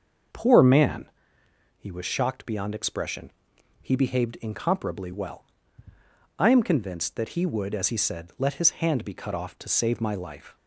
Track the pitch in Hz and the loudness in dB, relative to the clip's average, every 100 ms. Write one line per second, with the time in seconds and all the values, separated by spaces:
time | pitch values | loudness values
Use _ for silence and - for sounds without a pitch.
0 | _ _ _ - 240 233 127 139 120 80 | _ _ _ -4 6 8 10 8 4 0
1 | - _ _ _ _ _ _ _ 101 87 | -12 _ _ _ _ _ _ _ -10 -8
2 | - - 127 - - 104 104 104 - 101 | -6 -2 -2 -2 -6 -4 -4 -4 -6 -4
3 | 80 - - _ _ _ _ _ - 127 | -6 -8 -12 _ _ _ _ _ -4 0
4 | 135 127 120 117 110 104 - 190 95 87 | 2 0 -2 -4 -8 -4 -2 -2 -2 -6
5 | 92 92 90 - _ _ _ - - - | -8 -6 -8 -8 _ _ _ -20 -20 -20
6 | _ _ _ - 175 254 - 147 98 85 | _ _ _ 0 4 4 4 0 0 -6
7 | - - 113 170 175 110 98 104 92 113 | -6 -4 -4 -2 -2 -2 -2 -2 -2 -2
8 | - 85 85 - 135 - 170 - 165 135 | -4 -6 -10 -4 -4 0 -2 0 0 0
9 | 95 92 - 90 90 - - - 117 120 | -4 -8 -6 -6 -6 -10 -6 -2 0 0
10 | 113 101 87 76 - _ | -2 -4 -8 -12 -18 _